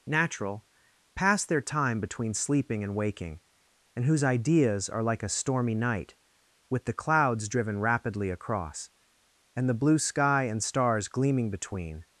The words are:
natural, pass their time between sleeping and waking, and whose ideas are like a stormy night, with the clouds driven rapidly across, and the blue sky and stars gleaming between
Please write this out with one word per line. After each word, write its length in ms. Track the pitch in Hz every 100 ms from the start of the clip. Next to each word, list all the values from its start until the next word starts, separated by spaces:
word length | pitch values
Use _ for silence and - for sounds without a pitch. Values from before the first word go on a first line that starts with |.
natural, 600 | - 156 165 - 98 104 _ _ _ _ _
pass 300 | - 190 208
their 160 | - 156
time 380 | - 151 135 113
between 340 | 98 - 113
sleeping 500 | 104 - 143 131 110
and 120 | 101
waking, 460 | 101 107 - 85 78 _ _ _ _ _
and 100 | -
whose 180 | 127 156
ideas 640 | 139 123 117 165 123 101 -
are 140 | 110
like 200 | 113 113
a 60 | 101
stormy 460 | - - 131 120
night, 400 | 110 120 104 - _ _ _ _ _ _
with 160 | 127
the 80 | -
clouds 560 | - - 156 139 113 107
driven 300 | 127 110 101
rapidly 500 | 107 120 120 101 98
across, 600 | 90 - 107 80 - - _ _ _ _ _ _
and 120 | - 127
the 60 |
blue 240 | 117 143 156
sky 460 | - - 143 139
and 200 | 127 107
stars 440 | - 135 123 110 98
gleaming 420 | 127 135 131 113
between 560 | 98 - 98 82 78 - _